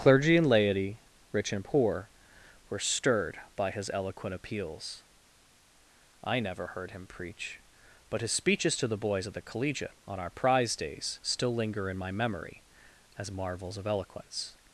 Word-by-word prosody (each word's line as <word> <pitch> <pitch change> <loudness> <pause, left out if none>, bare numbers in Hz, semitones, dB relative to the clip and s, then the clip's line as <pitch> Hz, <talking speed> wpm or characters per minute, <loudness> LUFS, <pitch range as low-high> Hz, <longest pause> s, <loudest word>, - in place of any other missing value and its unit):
Clergy 140 +4 +9
and 165 -4 +7
laity, 100 -2 +5 0.3
rich 105 +1 0
and 100 -2 -3
poor, - - +2 0.6
were - - -4
stirred - - +3 0.2
by 95 - +1
his 100 0 -5
eloquent 95 0 -4
appeals. 90 - -7 1.2
I 120 +4 +2
never 90 -4 -4
heard 90 0 -8
him 95 -1 -13
preach, 85 -2 -9 0.5
but - - -1
his 115 -2 -1
speeches 180 -4 +4
to - - +1
the 110 -3 -1
boys 100 -2 -1
at - - -8
the - - -7
Collegiate 140 0 -3
on 100 -1 -7
our 85 -1 -5
prize 130 0 +4
days - - -4
still 125 -1 +1
linger 105 -4 -2
in 95 - -4
my 95 0 -5
memory 110 +1 -3 0.5
as 100 0 -7
marvels 95 0 -6
of 100 - -8
eloquence. 105 -3 -4
100 Hz, 160 wpm, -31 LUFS, 95-120 Hz, 1.2 s, Clergy